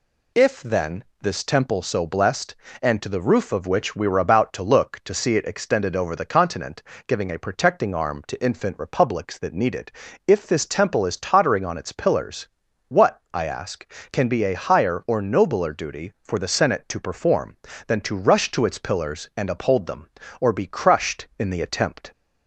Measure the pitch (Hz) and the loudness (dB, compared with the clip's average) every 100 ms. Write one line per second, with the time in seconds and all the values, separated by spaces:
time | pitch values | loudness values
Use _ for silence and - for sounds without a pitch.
0 | _ _ _ 233 269 - 127 107 78 87 | _ _ _ 2 2 2 -2 -2 0 -6
1 | - _ 101 95 - 139 127 101 - 98 | -12 _ -4 -4 0 2 2 -2 -2 -2
2 | 85 95 101 135 - - - - 127 107 | -2 2 2 0 -12 -16 -20 -2 0 0
3 | 104 95 92 233 - 101 90 95 - 101 | -2 -4 2 2 2 -4 0 -2 -2 -2
4 | 104 95 90 110 - - 98 123 80 - | 0 2 4 4 4 -4 4 4 4 -6
5 | - 95 127 110 - - - 110 98 92 | -10 -4 0 0 -2 -10 -2 -2 0 -2
6 | 87 82 82 156 175 95 67 - - - | -4 -6 0 0 0 -2 -10 -14 -20 -20
7 | - 110 95 82 - - 175 175 107 87 | -4 -4 -2 -6 -8 0 0 2 -4 -2
8 | 76 73 - - 123 - 101 87 - - | -4 -6 -10 -4 -2 -2 -6 -6 -8 0
9 | 123 85 - - 87 82 123 78 - - | 0 0 -8 -10 -8 -2 -2 -4 -10 -20
10 | - - - 208 - 160 - - 202 120 | -20 -6 2 2 4 -2 0 0 2 2
11 | 92 - - 190 170 101 92 82 - - | -2 -4 2 4 4 0 -2 -8 -10 -2
12 | 196 117 53 - - _ _ _ _ 147 | 0 0 -2 -14 -16 _ _ _ _ 4
13 | 220 - _ 90 80 64 - - - - | 4 2 _ -6 -4 -6 -10 -16 -18 -20
14 | - - 123 120 98 90 - 185 101 87 | -6 0 0 2 0 -2 2 4 4 -2
15 | - 113 98 139 208 104 82 76 78 73 | -2 -2 2 2 2 2 -4 -6 -10 -10
16 | 87 _ - 104 92 - 147 101 _ - | -12 _ -6 -6 -4 0 0 0 _ -10
17 | - 87 170 107 - _ - - - 110 | -8 -2 0 0 -2 _ -20 -20 -4 -4
18 | - 101 107 202 - - 107 - - 95 | -2 0 4 4 2 0 0 -2 -4 -2
19 | 78 78 - - 98 90 - 131 80 64 | -2 -8 -10 -8 -6 -2 2 2 0 -10
20 | 80 - - - 127 101 95 - 190 170 | -14 -20 -20 0 0 0 -6 2 4 4
21 | - - - - 101 87 80 - 90 - | 2 -8 -14 -6 -4 -2 -4 -2 -2 -2
22 | - _ _ _ | -20 _ _ _